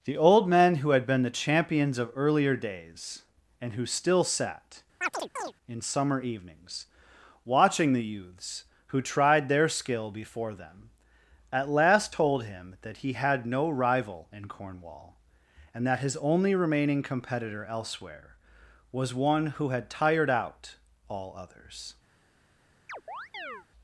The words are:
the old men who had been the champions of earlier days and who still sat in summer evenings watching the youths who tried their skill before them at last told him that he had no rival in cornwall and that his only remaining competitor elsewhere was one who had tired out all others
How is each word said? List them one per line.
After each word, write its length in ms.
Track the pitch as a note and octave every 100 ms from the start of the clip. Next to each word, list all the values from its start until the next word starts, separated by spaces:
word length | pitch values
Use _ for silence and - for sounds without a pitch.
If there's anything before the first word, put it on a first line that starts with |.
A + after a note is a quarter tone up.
the 120 | - D3
old 320 | D#3 G#3+ F3+
men 280 | F3 F3+ D#3+
who 140 | D3
had 140 | C3+
been 160 | A#2 C3
the 80 | B2
champions 680 | - - D#3 D#3+ D#3 C#3+ B2
of 100 | A#2
earlier 400 | C3+ C#3+ D3+ C#3+
days 680 | B2+ G#2+ F2+ E2 E2 - - _ _ _ _
and 120 | A#2+
who 120 | G#2+
still 380 | A#2 - E3+ F3+
sat 580 | E3+ - A2 D#2+ _ - _ _ F4+ - - - F4 - -
in 140 | A#2
summer 380 | - D3 C#3+ C3+
evenings 680 | B2 A2 F2 D#2+ F2+ - - _ - - - _ -
watching 480 | C3 G3 - D3+
the 100 | B2+
youths 600 | A2 G#2 F2+ F2+ - - - _ _
who 140 | C3+
tried 460 | B2+ - C#3+ D3+ C3+
their 200 | C#3+ D#3
skill 420 | - - A#2 A2
before 420 | G#2 G#2+ A#2+ A2+
them 360 | F#2+ D#2+ F#2 A2 _ _ _ _ _ _
at 180 | C3 C#3
last 440 | D3 E3 G#3 -
told 320 | - D3+ C#3
him 320 | A2+ F#2 F2+ F#2
that 160 | A2 -
he 160 | C3+
had 340 | A#2 C3+ C#3 A#2
no 240 | B2+ D#3+
rival 580 | C3+ B2 B2+ G#2+ F2 -
in 160 | G#2 G2+
cornwall 680 | - G2 F#2 E2+ D2 C#2+ _ _ _ _ - -
and 140 | A#2 B2+
that 140 | B2+
his 160 | C3+ -
only 400 | C#3+ E3+ G3 F#3+
remaining 480 | E3 D3 D3 C#3+
competitor 640 | C3 B2+ - A#2+ A2+ G#2
elsewhere 720 | G#2 A2+ A2 - F2+ D2+ - _ _ - - _ _
was 220 | B2 C3
one 340 | B2 C#3+ D3+ D#3
who 220 | - D3
had 220 | B2+ G#2
tired 400 | - D#3 D#3+ D3
out 460 | A#2+ E2+ - - - _ _ _
all 260 | G2+ F#2+ F#2
others 580 | F2+ - - - - - _ _ _ _ _ _ _ _ - - - A5+ - - D#5 B4+ - -